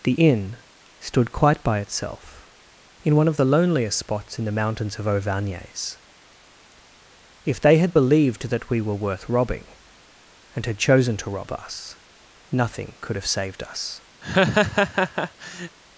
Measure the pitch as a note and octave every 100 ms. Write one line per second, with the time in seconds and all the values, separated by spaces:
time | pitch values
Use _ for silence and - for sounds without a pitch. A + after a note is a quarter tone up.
0 | - B2+ E3 A#2 F#2+ A2+ - - - -
1 | - C3+ A#2 - D3 D#3 - G#2 G2+ -
2 | - - - - - - - - - _
3 | D#3+ D3+ D#3 D3 C3 D3 F3+ D#3 A2 -
4 | - G#2+ - - A2 G#2+ G#2+ A2 G#2+ -
5 | G#2 G2+ G2+ G2 G2+ F2 - - - -
6 | - - - - - - - - - -
7 | - - - - - B2+ D3 D#3+ F3+ E3
8 | D#3+ D3+ C#3+ A2 A2+ A#2+ - A#2 G#2+ G2+
9 | G2+ F#2+ - A#2+ A#2+ - - - - -
10 | - - - - - - A#2 G#2 - C3
11 | B2 G#2 - G2 F#2+ - - - - -
12 | - - - - - B2+ A#2 - G2+ -
13 | - G#2+ - - F#2+ - - - - -
14 | - - - F#3 F#3 G#3+ G#3 - G3+ -
15 | F#3 - E3 - - - F3 - -